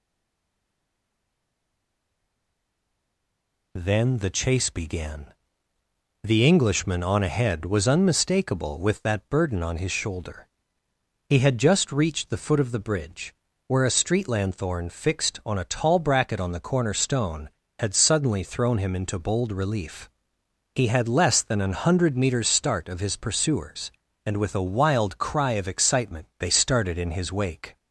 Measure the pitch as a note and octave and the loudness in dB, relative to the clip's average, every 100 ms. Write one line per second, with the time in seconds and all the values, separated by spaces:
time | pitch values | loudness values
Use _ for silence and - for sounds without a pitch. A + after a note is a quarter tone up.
0 | _ _ _ _ _ _ _ _ _ _ | _ _ _ _ _ _ _ _ _ _
1 | _ _ _ _ _ _ _ _ _ _ | _ _ _ _ _ _ _ _ _ _
2 | _ _ _ _ _ _ _ _ _ _ | _ _ _ _ _ _ _ _ _ _
3 | _ _ _ _ _ _ _ F#2+ F2 G#2 | _ _ _ _ _ _ _ -6 0 2
4 | A#2+ B2 G2 - - B2+ - - D#2+ E2+ | 2 0 -2 -2 0 0 0 -4 -6 -6
5 | D#2 D2+ C#2+ _ _ _ _ _ _ _ | -6 -10 -14 _ _ _ _ _ _ _
6 | _ _ G#2 A2 B2+ F3+ A2+ F#2 - F2+ | _ _ 0 4 6 6 4 2 -2 -2
7 | F2 G2+ F#2 D2+ A#2 D#2+ E2+ G#2 G2+ D#3 | 0 0 0 0 0 -2 -2 0 2 4
8 | F#3+ D3+ - C3 - F2 D2+ D2 G2 G2+ | 4 2 0 -2 -2 -4 -4 -2 -2 0
9 | A2 G#2+ _ C#3+ E3 G2 E2 E2+ F#2 - | -2 -4 _ 0 0 -2 -2 -4 -4 -4
10 | A2 F#2 E2+ - - _ _ _ _ _ | -6 -8 -10 -16 -20 _ _ _ _ _
11 | _ _ _ C#3 C#3 A#2+ C#3 G3 - C#3 | _ _ _ 4 4 4 4 4 0 0
12 | D#3+ - - A2 - D3 B2+ A#2 G#2 G2 | 0 0 -6 -6 0 0 0 -4 -4 -4
13 | - - - _ _ _ _ C3 B2+ - | -4 -12 -14 _ _ _ _ 2 2 2
14 | - F#3 F#3+ A2+ G2 - F#2+ F2 F2 - | 2 0 0 0 0 -2 -4 -4 -6 -2
15 | D3+ D#3 - - - G2+ F2 - D#3 F3+ | -2 0 -4 -4 -4 -4 -4 -2 2 2
16 | D3+ C3+ B2+ G#2 F2+ F2 - C3 A2+ F#2+ | 2 2 0 -2 -2 -4 -2 -2 0 -2
17 | - C#3 F#2+ D#2+ D2 _ _ - A2+ - | 0 0 -2 -6 -12 _ _ -6 -2 2
18 | - D#3 C3+ G2 F2+ - A#2+ A#2 G2 F#2 | 4 4 2 -2 -4 -2 0 0 -2 -2
19 | F#2 F#2 F2+ A2 A#2+ F#2+ G2 G#2+ D#2 - | -4 -6 -2 -2 -2 -4 -4 -4 -6 -14
20 | - _ _ _ _ _ _ - A#2+ B2+ | -20 _ _ _ _ _ _ -2 2 2
21 | A#2 B2+ E3+ - - G#2 G2 F#2 E3 F3+ | 2 2 4 2 0 0 0 0 2 4
22 | E3+ B2+ C3 B2 G#2+ - D3 G2+ D#2+ F2+ | 4 2 0 2 2 0 0 -4 -4 -6
23 | G2+ - A2+ - - B2+ D2 - - _ | -4 -4 -4 -2 0 0 -4 -12 -14 _
24 | _ _ - G#2 G#2 G2+ F#2 G#2 D#3 C3 | _ _ -4 -2 -2 -2 -2 2 2 2
25 | G#2 - - D3+ C3+ G#2+ F#2+ - - C3+ | 0 -2 -4 0 0 -2 -4 0 2 2
26 | G#2+ E2 - _ F#2 - - B2+ F#2 E2+ | -2 -12 -14 _ 0 2 2 2 0 -2
27 | E2+ E2 E2 F#2+ G2 D#2 - _ _ | -2 -4 -4 -2 -4 -6 -16 _ _